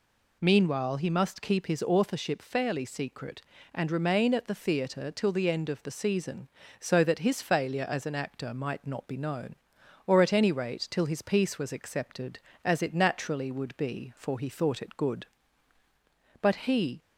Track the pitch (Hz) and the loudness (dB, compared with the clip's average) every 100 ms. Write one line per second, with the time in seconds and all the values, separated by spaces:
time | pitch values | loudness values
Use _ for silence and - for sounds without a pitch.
0 | _ _ _ _ 175 202 175 135 131 139 | _ _ _ _ 4 6 6 0 -2 -2
1 | 175 170 190 - - 190 - 160 - 180 | 0 2 0 -4 0 0 0 -2 2 2
2 | 196 175 - 147 - 247 254 160 131 - | 2 -2 -4 -6 -2 -2 0 -2 -6 -6
3 | 131 - - - _ - - - 160 165 | -6 -6 -12 -12 _ -20 -12 -4 -2 0
4 | 170 190 240 247 - 202 - 147 131 - | 2 4 2 0 -2 -4 0 0 -2 -6
5 | 139 - 208 185 180 160 156 147 - - | -8 -2 0 2 0 0 -4 -6 -8 -4
6 | 208 190 143 139 131 _ - - - 180 | -2 -2 -4 -10 -14 _ -20 -16 4 4
7 | 160 160 196 269 - 165 135 135 135 143 | 6 2 0 -2 2 2 2 -4 -2 -4
8 | 151 147 139 - 123 123 139 139 139 131 | -2 -6 -6 -8 -10 -6 -6 -6 -6 -8
9 | - 131 151 135 - - _ _ - - | -8 -6 -6 -6 -10 -16 _ _ -20 -12
10 | - 185 180 208 214 131 120 - - - | 4 6 6 6 4 2 -4 -6 -4 -2
11 | 156 156 - 202 190 - 139 135 - - | 0 -2 0 2 2 -2 -6 -8 -6 -6
12 | 123 - 127 - _ - - 165 165 165 | -6 -8 -10 -12 _ -6 0 0 0 2
13 | 185 - - 143 135 131 131 - 139 120 | 2 2 -4 -4 -4 -4 -6 -4 -6 -4
14 | 131 - - 123 131 - 165 123 - - | -12 -10 -6 -4 -6 0 0 0 -8 -2
15 | 143 113 - _ _ _ _ _ _ _ | -2 -2 -10 _ _ _ _ _ _ _
16 | _ _ _ _ 202 - - 254 156 131 | _ _ _ _ 0 2 0 0 0 -4
17 | _ | _